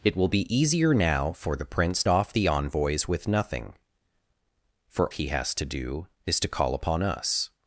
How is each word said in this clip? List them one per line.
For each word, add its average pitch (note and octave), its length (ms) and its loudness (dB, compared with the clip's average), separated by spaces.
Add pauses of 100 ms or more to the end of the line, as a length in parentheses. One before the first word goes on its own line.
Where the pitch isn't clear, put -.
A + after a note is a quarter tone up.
It F#2 120 2
will F#2 120 2
be G2+ 260 0
easier D#3 400 2
now D#2+ 400 2
for D2+ 260 -4
the D2+ 80 -6
prince F2 440 0
off F#2+ 240 2
the G2+ 160 2
envoys D2 580 0
with F2 220 -2
nothing, G2+ 460 -2 (1120)
for - 220 0
he - 180 -6
has C2+ 280 -4
to - 100 -4
do C2+ 420 -6 (200)
is - 140 -2
to - 80 -2
call C2 260 0
upon E2 280 -2
us. - 460 -4 (180)